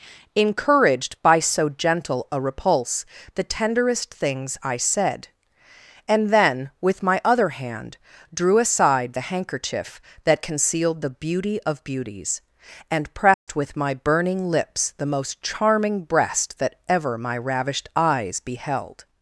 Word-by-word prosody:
Encouraged 210 - +3
by 165 0 +7
so 160 -1 +2
gentle 165 -2 -1
a 140 -2 -2
repulse, 135 0 0 0.3
the 190 - -1
tenderest 235 +4 0
things 135 -2 -4
I 120 - -3
said; 185 +11 0 0.8
and 215 0 +3
then, 140 -11 +4
with 190 +2 0
my 185 0 +2
other 230 -4 +4
hand, 125 -6 -10 0.4
drew 180 +5 +3
aside 135 - +3
the 130 0 -6
handkerchief 185 -7 -6 0.2
that 155 -2 +4
concealed 160 +1 0
the 145 - -3
beauty 180 +10 -4
of 155 -3 -4
beauties, 120 -8 -5 0.5
and 155 -2 -3
pressed 195 -3 +4
with 145 -1 -4
my 140 -2 -1
burning 175 +7 0
lips 155 - 0
the 145 - -4
most 140 -2 -4
charming 210 -3 +1
breast 160 0 +1
that - - -3
ever 155 -10 0
my 120 +1 -5
ravished 130 +2 -3
eyes 160 -1 +1
beheld. 125 -1 -7
160 Hz, 135 wpm, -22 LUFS, 135-190 Hz, 0.8 s, by